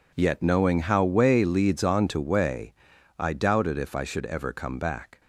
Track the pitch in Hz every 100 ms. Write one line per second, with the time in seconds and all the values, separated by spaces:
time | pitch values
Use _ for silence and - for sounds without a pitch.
0 | _ - 87 76 85 90 95 85 82 101
1 | 92 95 127 123 92 92 98 87 92 98
2 | 101 80 71 101 82 62 55 _ _ -
3 | _ - 82 73 101 107 95 71 69 69
4 | 67 - 58 78 65 - 67 65 85 69
5 | - -